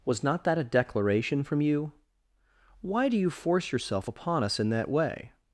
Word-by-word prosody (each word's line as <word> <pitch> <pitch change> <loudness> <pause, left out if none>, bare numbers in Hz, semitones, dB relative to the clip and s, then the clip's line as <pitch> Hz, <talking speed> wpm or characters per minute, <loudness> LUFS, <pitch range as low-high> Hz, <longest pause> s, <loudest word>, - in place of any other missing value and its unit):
Was 125 -4 -1
not 145 +5 0
that 165 -2 +2
a 165 - +1
declaration 115 +1 +1
from 145 +1 -1
you? 150 0 0 0.9
Why 230 +7 +1
do 235 - +2
you 185 -3 +2
force 175 +5 -1
yourself 110 -6 -3
upon 160 +7 -2
us 105 +2 0
in 110 0 +1
that 115 +1 -1
way? 140 -4 -1
145 Hz, 185 wpm, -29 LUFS, 115-170 Hz, 0.9 s, that